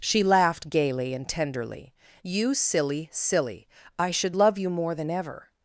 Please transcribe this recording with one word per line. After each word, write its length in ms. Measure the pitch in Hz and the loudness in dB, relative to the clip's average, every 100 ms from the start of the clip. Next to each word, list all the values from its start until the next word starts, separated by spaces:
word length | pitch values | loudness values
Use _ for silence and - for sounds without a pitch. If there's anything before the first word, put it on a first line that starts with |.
She 200 | - 220 | 0 2
laughed 460 | 190 190 175 165 151 | 4 6 4 0 -2
gaily 440 | 160 143 127 127 | 0 2 0 -4
and 160 | 127 131 | -6 -6
tenderly. 640 | 165 147 131 113 107 - _ _ _ | -4 -2 -4 -8 -10 -16 _ _ _
'You 320 | 180 190 233 | -6 -2 0
silly 540 | 277 - 170 143 147 160 | 0 0 2 2 -2 -6
silly; 560 | - - 180 127 92 _ _ - - | -6 0 0 0 -8 _ _ -16 -4
I 120 | 180 | -2
should 260 | 170 190 | 0 -2
love 240 | 185 208 196 | 4 4 4
you 100 | 185 | -4
more 260 | 175 165 | -2 -2
than 160 | 160 151 | -4 -4
ever. 400 | 175 160 131 - _ | -4 -6 -12 -18 _